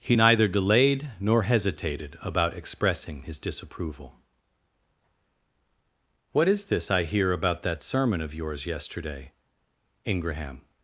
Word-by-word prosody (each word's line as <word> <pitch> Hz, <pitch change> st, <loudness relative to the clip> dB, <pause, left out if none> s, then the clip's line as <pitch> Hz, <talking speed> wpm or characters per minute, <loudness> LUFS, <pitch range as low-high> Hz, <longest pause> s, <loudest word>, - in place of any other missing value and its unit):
He 120 Hz, -, +3 dB
neither 115 Hz, -1 st, +7 dB
delayed 125 Hz, +9 st, +3 dB
nor 110 Hz, +3 st, +3 dB
hesitated 85 Hz, -, -1 dB
about -, -, 0 dB
expressing 70 Hz, -3 st, -2 dB
his 80 Hz, +2 st, -10 dB
disapproval. 80 Hz, +2 st, -8 dB, 2.2 s
"What 155 Hz, +4 st, +3 dB
is 200 Hz, +1 st, +2 dB
this -, -, -1 dB
I 90 Hz, -3 st, +3 dB
hear 95 Hz, +2 st, +1 dB
about 90 Hz, -1 st, -1 dB
that 85 Hz, -4 st, -3 dB
sermon 125 Hz, -10 st, +1 dB
of 75 Hz, -1 st, -7 dB
yours 80 Hz, -2 st, -6 dB
yesterday, 75 Hz, -4 st, -7 dB, 0.7 s
Ingraham? 80 Hz, -7 st, -4 dB
90 Hz, 115 wpm, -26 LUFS, 80-110 Hz, 2.2 s, neither